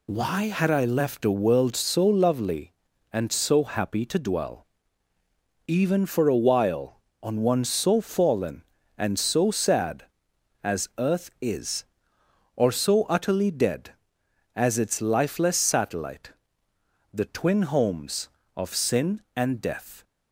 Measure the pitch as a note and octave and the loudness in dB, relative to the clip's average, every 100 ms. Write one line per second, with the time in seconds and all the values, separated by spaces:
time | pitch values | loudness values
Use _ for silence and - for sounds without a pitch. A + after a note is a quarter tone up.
0 | - G#2 B2+ F#3 G#3+ F#3 D#3+ D3 B2 B2+ | -6 -4 -4 -2 -4 -2 0 2 0 0
1 | C#3+ - G#2+ G2+ G#2 B2 B2+ - - - | -2 -2 0 2 4 4 2 -2 -2 2
2 | F#3+ G3+ F3+ C#3+ G2 D#2+ - _ _ _ | 2 4 2 2 -4 -4 -8 _ _ _
3 | _ A2 A2+ - - D3+ C#3 - F#2+ G#2+ | _ -4 -2 -2 2 2 2 -4 -2 -4
4 | B2 F#3+ A2+ F2 C2 B1 _ _ _ _ | -2 -4 -2 -2 -4 -10 _ _ _ _
5 | _ _ _ _ _ _ - E3+ F#3+ G3 | _ _ _ _ _ _ -2 0 2 2
6 | F#3+ - D3+ B2 A#2+ B2+ G#2 D#2 C2 _ | 2 2 4 6 4 4 2 -2 -8 _
7 | _ _ A2 A2 A2+ B2+ A#2+ - F3+ A3 | _ _ -8 -2 0 0 -2 -2 0 0
8 | - - E3+ G#2+ F2 C#2+ _ _ _ - | 0 0 2 2 -4 -8 _ _ _ -6
9 | G#2 G2+ - D#3 G#3 - - C#3+ E2+ C2+ | -4 -2 0 2 2 0 0 0 0 -8
10 | - _ _ _ _ _ G2+ G2+ - - | -18 _ _ _ _ _ -4 -2 -4 -4
11 | B2+ F3 - _ B2 E2 A#1 - - _ | -2 -2 -6 _ -6 -4 -6 -10 -10 _
12 | _ _ _ _ _ - B2 A#2+ - G#3 | _ _ _ _ _ 2 2 2 2 2
13 | - F3 - G3 G3+ C#3+ A2+ C#2 - _ | 2 -2 0 0 0 0 0 -2 -12 _
14 | _ _ _ _ _ - B2 A2+ G#2+ - | _ _ _ _ _ 0 0 2 -2 -2
15 | A2 A2+ C#3+ - E3+ F3 - C3 G2+ F2 | 0 0 0 0 -2 0 0 0 -2 -6
16 | C#2+ C#2 - _ _ _ _ _ _ _ | -8 -12 -20 _ _ _ _ _ _ _
17 | _ G#2 G2+ - E3+ G#3 E3 C#3+ A2 E2 | _ -6 -6 -2 0 2 2 2 0 -2
18 | C#2+ - - _ _ - F#2 - - B2 | -8 -10 -10 _ _ -10 -6 -4 -2 0
19 | E3 G#3 _ - B2+ A#2+ F2+ - - - | 0 -4 _ -4 -2 -2 -4 -6 -12 -20
20 | _ _ _ | _ _ _